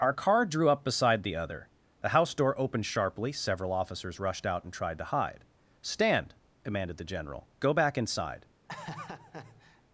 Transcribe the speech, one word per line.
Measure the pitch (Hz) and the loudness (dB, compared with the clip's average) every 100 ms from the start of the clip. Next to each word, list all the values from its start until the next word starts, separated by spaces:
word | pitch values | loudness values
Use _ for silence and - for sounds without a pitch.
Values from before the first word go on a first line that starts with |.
Our | 127 | 2
car | 139 - 220 220 | 2 4 4 4
drew | 156 160 | 4 4
up | 143 | 4
beside | 135 - 123 113 | 0 4 4 4
the | 95 | 2
other. | 82 80 76 - _ _ _ | -4 -4 -8 -12 _ _ _
The | 107 | 2
house | 156 165 | 4 4
door | - 135 139 | 2 0 2
opened | 135 117 101 | -2 -2 -2
sharply, | 113 95 - 120 | 0 0 -2 -6
several | 143 - 92 92 | -4 -2 -2 0
officers | 92 90 107 92 85 | -2 -2 -6 -8 -4
rushed | 95 92 101 | -4 -2 -2
out | 87 | -4
and | 90 | -6
tried | - 87 80 | -6 -6 -4
to | |
hide. | 82 143 87 - - _ _ _ | -2 -2 -2 -6 -20 _ _ _
"Stand!" | - - 220 131 73 - _ _ | -10 0 2 2 -2 -18 _ _
commanded | - 101 90 82 | -4 -4 -4 -6
the | |
General. | 85 90 73 64 - _ | -6 -6 -6 -10 -14 _
"Go | 135 | 2
back | 151 147 135 | 4 2 2
inside." | 110 - 80 62 - _ _ - 960 - - - 960 - - - - _ _ | -2 -2 -4 -8 -16 _ _ -12 -10 -10 -12 -14 -14 -16 -16 -20 -20 _ _